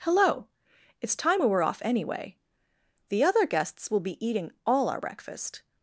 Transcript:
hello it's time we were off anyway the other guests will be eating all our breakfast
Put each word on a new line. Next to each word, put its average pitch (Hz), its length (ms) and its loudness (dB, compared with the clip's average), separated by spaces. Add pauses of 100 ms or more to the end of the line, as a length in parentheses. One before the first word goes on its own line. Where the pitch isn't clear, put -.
hello 349 460 2 (520)
it's - 160 -4
time 370 260 2
we 302 80 4
were 190 160 4
off 180 200 0
anyway 190 540 -4 (720)
the 208 160 2
other 392 220 4
guests - 440 -4
will 214 100 2
be 180 260 -6
eating 208 260 -2 (140)
all 247 240 2
our - 100 -4
breakfast - 680 -10 (180)